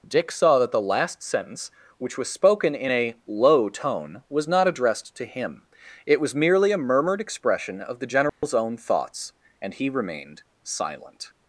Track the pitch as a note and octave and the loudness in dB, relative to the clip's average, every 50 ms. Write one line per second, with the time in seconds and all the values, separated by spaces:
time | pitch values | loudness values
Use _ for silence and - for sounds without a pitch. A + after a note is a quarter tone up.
0 | - - - D#3+ E3+ - - - F3+ E3 C#3+ B2+ B2 A2+ - A2+ G2+ F#2+ F#2+ A#2+ | -12 0 0 0 0 -2 -2 4 4 6 6 6 4 2 0 -2 0 0 0 0
1 | D#3+ F3 - _ - - - G#2+ F#2+ - A2+ - - - _ _ - _ _ _ | 0 -2 -6 _ -8 -4 -4 -4 -4 -6 -12 -14 -16 -16 _ _ -20 _ _ _
2 | B2+ B2 - - B2 - - - - F#3+ G#3 G3+ - D#3+ D3 A2+ B2+ C3+ B2+ B2 | -10 -8 -6 -6 -8 -8 -2 4 4 4 4 4 0 0 0 0 -2 0 0 0
3 | A#2+ A#2 A2+ _ _ - G#2+ G#2 A#2+ C#3+ D#3 C#3 A2 G2 - - - C#3+ A#2 E2+ | 0 -2 -4 _ _ -10 0 4 6 6 6 6 4 0 -4 -4 -4 -2 -2 -4
4 | D2+ D2+ E2+ B2+ _ _ C#3+ D3+ D3 D#3 F3 F#3 F#3 F#3 D#3+ C3 B2+ A#2 G#2+ - | -6 -10 -16 -18 _ _ -4 -4 -2 2 2 4 4 2 2 2 0 0 0 0
5 | - - _ - A#2+ - - B2+ - - - - _ _ _ _ - - - - | -8 -16 _ -12 -12 -10 -6 -6 -6 -6 -8 -12 _ _ _ _ -20 -20 -20 -14
6 | _ - D3 C#3+ D3+ B2+ A#2+ C#3+ D#3 E3+ F#3 F#3+ G3+ G3+ G#3 F3+ C3+ B2 B2+ C3+ | _ 2 2 2 2 -2 0 0 2 2 4 4 4 2 0 0 0 2 2 2
7 | D3+ F3+ G3 G3+ G#3+ - - - - A#2+ G2 F2 - - F#2 G2 F#2+ - B2 B2 | 2 2 -2 -4 -6 -10 -12 -2 0 0 0 0 -2 -10 -10 -10 -10 -12 -10 -10
8 | C3 A#2 B2 C3+ C#3+ D3 _ _ - C#3+ C3 A2+ A2+ A2+ A#2 A2+ - - G#2+ D#2 | -8 0 0 2 2 2 _ _ -6 -2 0 0 0 -2 -6 -8 -2 0 0 0
9 | B1+ - - - - - _ _ _ _ _ _ - G2 - - C3+ C#3 C3 C3+ | 0 -4 -10 -14 -14 -14 _ _ _ _ _ _ -12 -12 -6 -4 -6 -4 -2 -4
10 | A2 F2+ D#2+ D2 C#2 C#2+ D2+ - _ _ _ _ _ - - - E2+ D2+ D2+ C2+ | -4 -4 -8 -10 -12 -16 -20 -20 _ _ _ _ _ -12 -6 -6 -6 -6 -6 -10
11 | - - _ _ - - _ _ _ | -16 -20 _ _ -20 -20 _ _ _